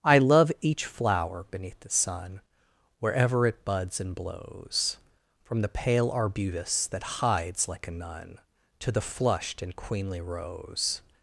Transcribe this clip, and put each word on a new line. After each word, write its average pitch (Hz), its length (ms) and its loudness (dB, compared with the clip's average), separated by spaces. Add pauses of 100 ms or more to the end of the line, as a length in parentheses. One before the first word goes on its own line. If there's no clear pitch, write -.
I 147 140 10
love 151 340 8 (100)
each 156 240 0
flower 90 640 -2
beneath 92 300 -10
the - 80 -20
sun, 92 520 -2 (580)
Wherever 123 460 2
it 113 200 -2
buds 92 340 -4
and 92 160 -6
blows; - 800 -6 (460)
From 113 180 -2
the 104 80 0
pale 120 420 2
arbutus 101 760 -2
that 92 160 -6
hides 90 640 0
like - 200 -8
a 87 40 -8
nun, 85 480 -10 (420)
To - 100 0
the 107 100 2
flushed - 600 0
and 92 140 -6
queenly 95 460 -4
rose. 87 800 -6 (220)